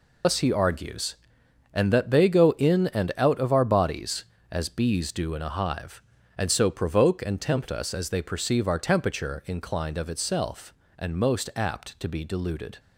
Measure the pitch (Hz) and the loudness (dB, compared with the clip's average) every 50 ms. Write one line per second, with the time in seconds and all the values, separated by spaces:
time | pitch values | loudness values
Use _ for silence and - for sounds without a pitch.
0 | _ _ _ _ - 175 - - 147 131 101 104 95 90 82 - - - - - | _ _ _ _ -2 0 0 2 0 0 2 2 2 2 0 -2 -8 -12 -10 -8
1 | - - - _ _ _ _ _ _ _ _ _ _ _ - 98 101 101 107 123 | -10 -10 -10 _ _ _ _ _ _ _ _ _ _ _ -2 0 2 4 4 2
2 | - 120 127 143 185 196 180 180 170 160 - - 139 151 180 180 185 180 - 214 | 2 4 4 4 4 6 6 6 6 6 6 4 2 4 4 4 2 2 2 0
3 | 190 175 - - 123 147 - - 131 123 135 135 127 107 107 98 90 80 - - | 0 0 0 2 2 2 2 2 0 2 4 2 4 4 4 4 4 2 0 -6
4 | - - - - - _ _ _ _ _ - 90 82 - _ - 120 123 107 90 | -8 -8 -8 -8 -10 _ _ _ _ _ -4 -4 -4 -4 _ 0 0 2 2 0
5 | 80 - - 95 85 80 78 76 80 76 73 92 98 85 71 - - - - - | -2 -4 -4 -4 -4 -4 -4 -6 -6 -6 -4 -2 -2 -2 -4 -6 -10 -16 -18 -20
6 | _ _ _ _ _ _ _ - 95 87 - - 117 95 - - 92 85 80 104 | _ _ _ _ _ _ _ -4 -2 -2 2 2 2 2 2 -2 -4 2 4 6
7 | 123 170 180 - - 104 101 92 - - - 131 131 - 69 57 - - - 87 | 6 6 4 0 -4 -4 -4 -4 -2 -2 -2 -2 -2 -4 -6 -6 -6 -6 -6 -6
8 | 90 - - 92 85 - 95 87 - - 120 120 107 123 120 123 - - 185 185 | -4 -4 -4 -4 -4 -4 -6 -6 -2 0 0 2 2 0 -2 -2 0 0 0 2
9 | - 101 - - - 69 65 76 _ - 92 87 - - - 87 80 78 78 87 | 2 -2 -4 -4 -6 -6 -8 -10 _ -6 -8 -6 -6 -6 -6 -4 -4 -4 -4 -6
10 | 82 82 82 - - - 190 170 92 - - - - - _ _ _ _ _ - | -6 -6 -6 -6 -4 -4 -2 -2 -2 -4 -6 -14 -18 -20 _ _ _ _ _ -8
11 | 90 87 82 87 110 135 127 107 - - - 117 110 87 60 - - - - _ | -6 -4 -2 0 0 0 0 0 -4 -8 -4 -4 -4 -4 -4 -6 -14 -18 -12 _
12 | - 82 78 80 78 - 95 90 90 87 80 76 - 50 - - _ _ _ | -8 -6 -6 -6 -6 -4 -4 -4 -2 -4 -4 -6 -8 -12 -14 -18 _ _ _